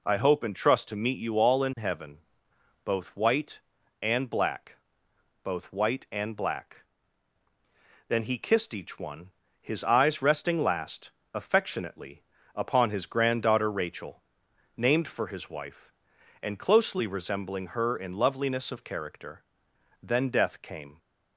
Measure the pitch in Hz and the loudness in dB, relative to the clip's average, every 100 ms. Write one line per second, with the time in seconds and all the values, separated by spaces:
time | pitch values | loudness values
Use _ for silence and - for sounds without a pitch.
0 | - 101 135 147 110 95 147 127 - 104 | 0 2 4 4 0 2 4 4 2 -4
1 | 120 110 113 107 113 131 135 127 104 80 | -2 -2 -2 2 4 4 0 -2 -4 -4
2 | 76 73 _ _ _ _ _ _ - 95 | -8 -16 _ _ _ _ _ _ -2 -2
3 | 87 - 110 139 151 - _ _ _ _ | -4 0 2 2 -4 -16 _ _ _ _
4 | 110 120 127 110 85 65 - - _ _ | 0 0 0 0 0 0 -14 -20 _ _
5 | _ _ _ _ 98 92 - 95 110 131 | _ _ _ _ -4 -4 -4 0 0 0
6 | - 101 107 101 90 73 - - _ _ | -6 -6 -4 -2 -2 -2 -8 -20 _ _
7 | _ _ _ _ _ _ _ _ _ _ | _ _ _ _ _ _ _ _ _ _
8 | _ 117 110 123 - 220 - 104 87 - | _ -2 0 -6 2 2 2 -8 -10 -10
9 | 80 76 92 _ _ _ - 107 85 120 | -10 -10 -16 _ _ _ -8 -4 2 4
10 | 147 - 135 151 - 170 113 85 78 - | 4 2 2 2 0 2 2 0 -4 -12
11 | - _ _ 104 - 196 190 - 87 - | -16 _ _ -8 2 0 2 -8 -8 -10
12 | 69 69 _ _ _ - 104 131 117 101 | -16 -16 _ _ _ -6 2 4 4 0
13 | 87 117 113 117 110 107 107 101 90 - | -2 2 2 4 4 4 2 -2 -4 -6
14 | 76 - _ _ _ _ _ - 123 160 | -12 -14 _ _ _ _ _ 0 2 4
15 | 160 - 98 95 - 78 71 - - _ | 0 -6 -6 -6 -8 -10 -10 -14 -20 _
16 | _ _ _ _ 107 104 - 220 220 185 | _ _ _ _ -6 -4 4 4 4 -4
17 | 107 95 - 98 95 95 92 117 117 123 | -4 -4 -4 -4 -2 -6 -4 -2 -2 -2
18 | 92 92 127 131 139 127 - 123 - 87 | -6 0 0 2 -4 -2 -6 -10 -8 -8
19 | 76 - 73 78 _ _ _ _ _ _ | -8 -12 -16 -16 _ _ _ _ _ _
20 | 95 120 131 117 95 - - 85 71 73 | -2 0 2 2 2 0 -14 -12 -14 -18
21 | _ _ _ | _ _ _